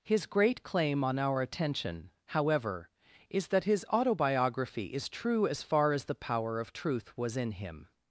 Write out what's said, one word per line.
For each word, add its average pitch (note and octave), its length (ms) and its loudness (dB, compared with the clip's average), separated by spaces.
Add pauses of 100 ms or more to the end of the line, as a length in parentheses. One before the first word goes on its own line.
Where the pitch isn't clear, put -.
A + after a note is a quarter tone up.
His G#3 220 2
great A3 380 2
claim D3 400 0
on C3 160 0
our C3+ 220 0
attention, B2 680 -4 (160)
however, B2+ 640 0 (400)
is G3 180 -2
that F#3+ 160 2
his G3+ 300 2
autobiography C3+ 920 2
is C3+ 200 -6
true A3+ 400 0
as C#3+ 160 -2
far D3 300 4
as C#3 120 -2
the C3+ 100 -4
power A2+ 440 -2
of A2+ 140 -6
truth C3 440 -4
was A#2+ 200 -2
in A#2+ 140 -2
him. F2 360 -10 (220)